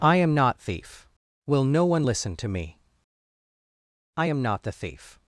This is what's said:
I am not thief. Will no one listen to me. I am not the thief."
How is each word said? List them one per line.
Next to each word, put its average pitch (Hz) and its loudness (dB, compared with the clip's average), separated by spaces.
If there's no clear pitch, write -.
I 160 6
am 170 4
not 139 2
thief. - -10
Will 139 2
no 147 2
one 165 2
listen 104 -2
to 113 -8
me. 87 -8
I 165 -2
am 147 -2
not 107 -2
the 110 -6
thief." - -14